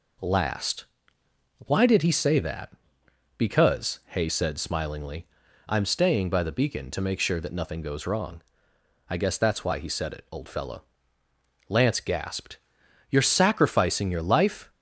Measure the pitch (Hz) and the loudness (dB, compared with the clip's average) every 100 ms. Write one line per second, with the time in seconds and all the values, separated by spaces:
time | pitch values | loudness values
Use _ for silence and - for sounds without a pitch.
0 | _ _ 92 92 73 - - - - _ | _ _ 0 2 2 -4 -6 -8 -12 _
1 | _ _ _ _ _ _ - 151 240 240 | _ _ _ _ _ _ -2 4 6 6
2 | 165 - 143 156 80 - - - _ _ | 4 2 2 2 0 -6 -12 -18 _ _
3 | _ _ _ _ 110 - 156 71 - - | _ _ _ _ 0 4 4 2 -6 -10
4 | _ 95 82 - 82 73 - 82 78 76 | _ -4 -2 0 -2 -2 -4 -4 -4 -6
5 | 71 78 - _ _ _ - 104 101 - | -8 -10 -12 _ _ _ -2 -2 0 2
6 | 180 123 92 90 80 76 147 73 65 80 | 2 2 2 0 0 -2 -2 -2 -6 -4
7 | 98 95 - 85 78 87 82 85 76 71 | -2 -2 -2 -2 -4 -6 -6 -6 -6 -6
8 | - 110 78 80 _ _ _ _ _ _ | -4 -4 -4 -12 _ _ _ _ _ _
9 | _ 90 95 - 110 - 90 78 76 - | _ -2 -2 2 0 0 -4 -4 -4 -6
10 | 80 - _ 73 - - 67 57 _ _ | -6 -8 _ -12 -8 -8 -8 -12 _ _
11 | _ _ _ _ _ _ _ 104 127 - | _ _ _ _ _ _ _ 2 2 0
12 | - 85 - - - - _ _ _ _ | -4 -4 -4 -12 -14 -20 _ _ _ _
13 | _ 135 - - 190 214 147 - 90 - | _ 2 2 4 2 4 2 4 2 0
14 | 98 87 82 127 196 - - _ | -2 -2 2 4 4 -2 -20 _